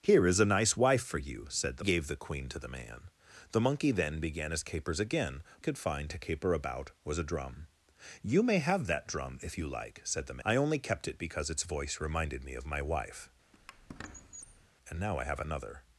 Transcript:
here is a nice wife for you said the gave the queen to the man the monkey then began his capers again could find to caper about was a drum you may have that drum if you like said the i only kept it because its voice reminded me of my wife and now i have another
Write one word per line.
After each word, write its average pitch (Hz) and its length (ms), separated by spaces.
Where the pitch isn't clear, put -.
here 175 220
is 90 140
a 104 120
nice 104 240
wife 127 280
for - 160
you 60 320
said 64 260
the - 80
gave 85 280
the 69 80
queen 69 320
to 71 100
the - 100
man 62 400
the 113 80
monkey 139 300
then 80 300
began 78 300
his 80 120
capers 80 380
again 107 420
could 147 180
find 73 340
to - 80
caper 85 340
about 69 380
was 76 140
a 85 60
drum 71 440
you 151 220
may 226 160
have 160 260
that 78 220
drum 65 340
if - 160
you 82 100
like 58 360
said - 240
the 64 160
i 113 120
only 147 220
kept - 300
it - 100
because 80 300
its 76 160
voice 73 340
reminded 78 460
me 65 100
of 62 120
my 73 160
wife 71 480
and 82 120
now 98 180
i 64 60
have 69 160
another 69 420